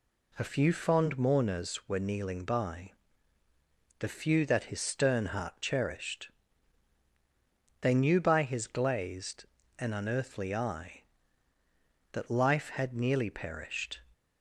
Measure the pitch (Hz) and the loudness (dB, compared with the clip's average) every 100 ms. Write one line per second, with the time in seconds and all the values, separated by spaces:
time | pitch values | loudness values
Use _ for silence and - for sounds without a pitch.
0 | _ _ _ - - - 151 170 - 165 | _ _ _ -10 -6 2 2 2 2 4
1 | 156 135 127 139 113 87 90 - - 95 | 2 2 2 4 2 -2 -6 -10 -4 -2
2 | 98 101 95 90 92 120 95 82 92 _ | 0 -2 -2 -6 -2 -2 -2 -8 -14 _
3 | _ _ _ _ _ _ _ _ _ _ | _ _ _ _ _ _ _ _ _ _
4 | 110 - 156 160 143 117 - 139 - - | -8 -4 2 2 4 2 0 -6 -6 2
5 | 139 120 95 95 87 _ - 139 98 90 | 2 2 0 -4 -6 _ -2 -2 -2 -4
6 | - - - _ _ _ _ _ _ _ | -10 -10 -14 _ _ _ _ _ _ _
7 | _ _ _ _ _ _ _ _ 127 127 | _ _ _ _ _ _ _ _ 2 4
8 | 139 180 170 160 135 127 107 - 131 120 | 6 4 6 4 2 -4 -4 -2 0 0
9 | 92 92 - - - _ _ - 120 104 | -4 -8 -12 -14 -20 _ _ -6 -4 -2
10 | 101 123 127 - 95 101 120 80 87 - | -2 -2 -4 -6 -2 -2 -2 -4 -10 -18
11 | _ _ _ _ _ _ _ _ _ _ | _ _ _ _ _ _ _ _ _ _
12 | _ - - 120 131 147 - - 135 120 | _ -10 -2 2 4 2 -2 -6 -4 -2
13 | 123 135 107 - 85 80 71 - - - | 0 0 -2 -6 -8 -10 -10 -8 -8 -12
14 | - _ _ _ | -16 _ _ _